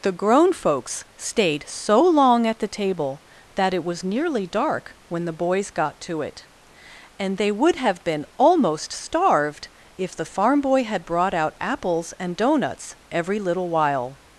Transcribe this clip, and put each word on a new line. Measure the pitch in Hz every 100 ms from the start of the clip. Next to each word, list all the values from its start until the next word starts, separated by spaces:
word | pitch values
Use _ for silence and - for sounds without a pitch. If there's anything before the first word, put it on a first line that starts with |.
"The | 196
grown | 175 202 262 359
folks | 339 175 139 - - -
stayed | - - - 185 147 -
so | - - 214
long | 359 302 262 240 226
at | 220
the | 208
table | - 196 175 143 139 - - - -
that | 190
it | 185
was | 165 170
nearly | 185 220 339 254 180
dark | 202 294 120 - - -
when | 170 170
the |
boys | 160 175 190 196
got | - 151 -
to | - 160
it, | 113 - - _ - - - - - -
and | 196 190
they | 208
would | 208 311 330
have | 247 180 -
been | 151 - -
almost | 285 359 190 156 -
starved | - - 320 370 165 147 147 - - - -
if | 185 -
the |
farm | 160 - 214 285
boy | 269 262
had | 220 202
brought | 165 170 185
out | 180 156 -
apples | 180 269 190 165 170 -
and | 180 175
doughnuts | 240 302 147 - - - -
every | 165 170 214
little | 190 180 180
while. | 160 151 139 123 139 -